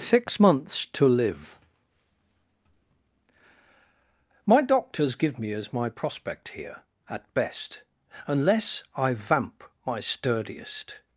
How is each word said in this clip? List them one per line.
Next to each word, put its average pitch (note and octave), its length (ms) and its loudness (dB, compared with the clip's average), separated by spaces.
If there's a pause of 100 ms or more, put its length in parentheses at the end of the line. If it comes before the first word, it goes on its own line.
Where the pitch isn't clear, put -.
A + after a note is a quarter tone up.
Six - 400 2
months E3 460 4
to - 220 2
live G#2+ 520 0 (2750)
My B3+ 160 6
doctors B3+ 520 0
give C#3 240 -2
Me G#2+ 140 -4
as G#2 220 -6
my A#2+ 160 -2
prospect - 640 -8
here, - 340 -14 (260)
at - 240 -12
best, - 480 -6 (460)
Unless D#3 560 0 (120)
I C3 180 0
vamp A#2 500 -2 (200)
my A#2 160 -6
sturdiest!" - 1000 -6 (160)